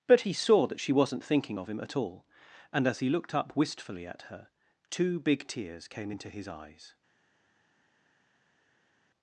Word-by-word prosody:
But 245 -1 +10
he 200 -6 -2
saw 215 +6 +6
that - - -8
she - - +1
was 140 -1 +4
n't 125 - -5
thinking 135 -9 0
of 95 +3 -8
him 105 0 -6
at - - -8
all; - - -4 0.5
and 130 -3 +2
as 130 - +1
he 130 - +1
looked 165 -1 -1
up 145 - -1
wistfully 105 - -2
at - - -13
her, - - -16 0.4
two 175 0 0
big 150 -3 +1
tears 85 -1 -9
came 105 -2 -8
into 100 - -10
his 100 -2 -11
eyes. 75 -4 -15
130 Hz, 175 wpm, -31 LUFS, 100-150 Hz, 0.5 s, But